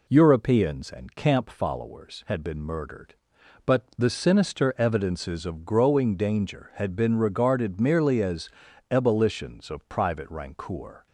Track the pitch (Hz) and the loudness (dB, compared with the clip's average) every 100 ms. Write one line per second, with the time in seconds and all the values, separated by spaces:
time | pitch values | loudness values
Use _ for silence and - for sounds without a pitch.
0 | _ 135 160 131 - 123 85 67 69 - | _ 6 8 6 4 2 2 -2 -10 -14
1 | - - 151 131 117 - 85 65 - - | -16 -2 0 0 -2 -6 -4 -4 -8 -14
2 | - - - 95 80 78 76 80 71 - | -18 -18 -6 -6 -4 -6 -6 -6 -8 -14
3 | - _ _ _ - - - 131 _ - | -20 _ _ _ -20 -8 0 0 _ -2
4 | 120 - 175 202 190 - 135 - 117 110 | 0 2 2 4 2 0 -2 2 0 2
5 | 95 87 - 85 85 82 82 107 131 143 | 0 -2 -4 -6 -6 -10 -2 2 4 2
6 | 123 92 104 107 98 - - - 101 90 | 0 0 0 0 -2 -8 -18 -6 -6 0
7 | 113 113 110 95 123 131 110 90 127 165 | 0 2 0 0 0 0 -2 0 2 2
8 | 147 123 95 82 - - - - _ 127 | 2 2 0 -2 -8 -18 -20 -20 _ 2
9 | 123 110 110 - 71 58 - 76 _ - | 2 4 2 0 -12 -14 -12 -12 _ -2
10 | 92 78 71 80 69 - - 85 57 - | -2 -2 -8 -10 -10 -12 -10 -10 -10 -18
11 | _ | _